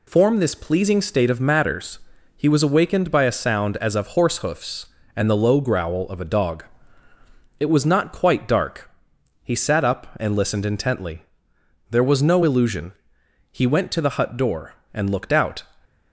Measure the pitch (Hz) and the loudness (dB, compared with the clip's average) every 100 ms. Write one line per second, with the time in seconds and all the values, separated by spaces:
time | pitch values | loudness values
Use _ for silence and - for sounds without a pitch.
0 | _ 170 202 226 160 - - 160 202 202 | _ 4 4 4 0 -2 -2 0 2 2
1 | 196 135 120 120 135 151 113 87 - - | 2 0 2 2 0 2 0 -4 -10 -18
2 | - - _ _ 147 151 151 147 170 190 | -20 -20 _ _ 2 2 4 2 2 0
3 | 175 147 127 - 127 107 104 101 110 104 | 0 2 0 0 -2 0 -2 -2 -2 -2
4 | 98 - 170 - 92 - - - - _ | -2 0 0 0 -6 -8 -12 -14 -16 _
5 | _ - 110 104 117 143 123 98 85 90 | _ -2 0 2 4 2 2 -2 -2 -4
6 | 92 90 82 104 87 80 - - - - | -6 -8 -2 -2 -2 -6 -14 -20 -20 -20
7 | - - - - _ _ 151 156 143 190 | -20 -20 -20 -20 _ _ 0 2 2 0
8 | - - 180 151 - 110 80 - - _ | -2 0 0 2 0 0 0 -8 -20 _
9 | _ _ _ _ - 117 - 156 127 131 | _ _ _ _ -6 -4 0 0 0 -2
10 | - - 107 104 98 104 104 104 131 127 | -8 -6 -2 0 0 -2 -4 -4 -4 -4
11 | 90 80 _ _ _ _ _ _ _ 120 | -8 -12 _ _ _ _ _ _ _ 0
12 | 127 139 147 180 165 127 120 92 85 - | 2 2 2 4 2 2 0 -2 -10 -18
13 | _ _ _ _ _ - 127 151 - - | _ _ _ _ _ -2 0 2 0 -2
14 | 143 - 117 120 127 82 - - _ 110 | -2 -2 -4 -2 -2 -2 -10 -20 _ -4
15 | 98 98 - 147 101 - - _ _ _ | -2 -4 -2 -2 -2 -6 -20 _ _ _
16 | _ | _